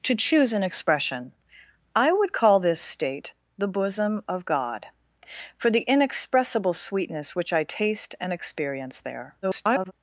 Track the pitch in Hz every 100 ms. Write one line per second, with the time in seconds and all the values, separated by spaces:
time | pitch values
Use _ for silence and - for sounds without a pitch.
0 | - 240 - 311 254 214 185 - - 151
1 | - 127 127 _ _ - - _ _ 220
2 | 269 392 403 - 220 196 180 165 - -
3 | 139 135 - _ _ - 196 196 196 196
4 | 208 214 - 180 180 147 123 110 - _
5 | _ _ - - - _ 233 220 - 277
6 | 277 - - 254 254 226 185 170 - 196
7 | 180 160 147 180 170 165 151 - 214 208
8 | - - 185 175 - - 143 135 131 -
9 | 127 123 131 _ 190 185 208 269 185 _